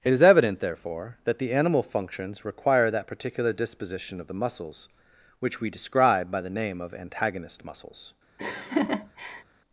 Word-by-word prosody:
It 130 - +4
is 130 - +5
evident, 115 - +9
therefore, 85 +8 -7
that 120 - -1
the 130 -2 -2
animal 150 +4 +4
functions 95 +1 -7
require 120 +3 +3
that 110 - -3
particular 120 -2 -3
disposition 100 -5 -7
of 85 - -14
the 95 - -10
muscles 120 -6 -6 0.5
which - - -3
we 110 -2 -3
describe 115 -10 +3
by 95 - -2
the 95 0 -9
name 100 -3 -4
of 85 -1 -10
antagonist - - -5
muscles." - - -14
110 Hz, 150 wpm, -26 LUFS, 95-125 Hz, 0.5 s, evident